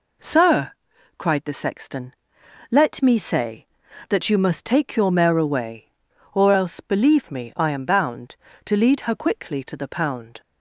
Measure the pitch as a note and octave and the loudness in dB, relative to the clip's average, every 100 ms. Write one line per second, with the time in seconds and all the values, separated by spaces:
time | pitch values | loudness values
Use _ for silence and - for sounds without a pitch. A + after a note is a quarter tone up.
0 | _ _ - D#4 F4+ F3+ C#3 _ _ _ | _ _ 0 4 4 2 -2 _ _ _
1 | _ _ F3 D3 - C#3 D3 - - C3+ | _ _ -2 -2 -4 -6 -6 -8 -10 -10
2 | B2+ _ _ _ - - - B3+ D4+ - | -10 _ _ _ -20 -20 0 2 2 2
3 | C4 A#3 - D#3 A#2 A2 _ _ _ - | 2 2 0 -2 -4 -10 _ _ _ -20
4 | - G3 - G#3 F#3+ E3 - C4 - - | -4 -2 0 2 2 -2 0 0 0 0
5 | G3 F3+ E3+ E3 D3+ C#3 A2+ A2+ _ _ | 2 4 2 2 0 -2 -4 -12 _ _
6 | _ _ _ G3 G3 G3 F#3 - _ G3 | _ _ _ 2 4 4 0 -8 _ 2
7 | C4+ D4+ - C3+ A#2+ - D#3 C#3 C3 G3 | 4 4 0 -10 -10 -2 -2 -2 0 0
8 | D3 A#2+ B2 - _ - - G#3 A#3 C#4 | 0 -6 -16 -20 _ -18 -4 2 2 2
9 | - A3 E4 - - C#3+ - C#3+ C3+ - | -2 -4 -4 -4 -6 -8 -8 -10 -10 -4
10 | D#3 B2+ A2+ A#2+ _ _ | -4 -4 -12 -20 _ _